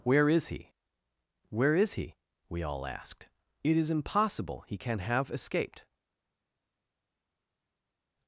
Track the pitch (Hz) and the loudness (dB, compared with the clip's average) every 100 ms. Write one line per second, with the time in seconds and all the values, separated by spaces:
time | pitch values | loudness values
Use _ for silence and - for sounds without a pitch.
0 | 123 143 147 165 - - - _ _ _ | 4 4 6 4 2 -6 -10 _ _ _
1 | _ _ _ _ _ 107 139 160 214 - | _ _ _ _ _ 0 2 4 2 0
2 | 73 - _ _ _ 85 80 69 67 53 | -6 -10 _ _ _ -4 -4 -4 -6 -8
3 | - - - _ _ _ 151 160 156 156 | -10 -12 -14 _ _ _ 2 2 2 -2
4 | - 202 214 - 82 65 - 101 123 110 | 0 0 0 -2 -4 -8 -8 -8 -4 -4
5 | 92 123 139 - - 175 - - _ _ | 0 -2 0 -4 -2 -2 -4 -10 _ _
6 | _ _ _ _ _ _ _ _ _ _ | _ _ _ _ _ _ _ _ _ _
7 | _ _ _ _ _ _ _ _ _ _ | _ _ _ _ _ _ _ _ _ _
8 | _ _ | _ _